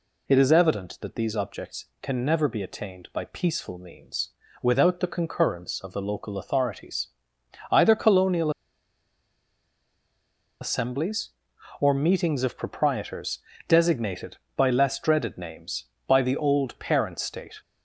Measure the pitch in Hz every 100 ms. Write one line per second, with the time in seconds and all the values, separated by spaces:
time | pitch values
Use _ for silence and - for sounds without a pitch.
0 | _ _ _ 135 135 160 165 107 92 -
1 | - - 113 107 98 - 92 - - _
2 | - 127 131 160 147 107 95 - 104 92
3 | 87 - 92 - 175 - - 90 90 71
4 | 69 - - _ _ - 123 123 170 180
5 | 175 - 165 - 143 87 90 - 95 101
6 | 98 104 - 98 - 139 123 95 - -
7 | - _ _ _ _ - - 127 175 220
8 | 220 185 185 175 156 - _ _ _ _
9 | _ _ _ _ _ _ _ _ _ _
10 | _ _ _ _ _ _ - - 120 127
11 | 175 220 - _ _ _ - - 143 139
12 | 156 190 165 139 123 - 110 - 147 120
13 | - 90 85 - _ - - 160 170 127
14 | 107 92 92 - _ - 131 127 135 -
15 | - 156 180 - 85 80 82 - _ _
16 | - 135 127 135 147 143 131 - - 147
17 | 101 85 - - 82 - _ _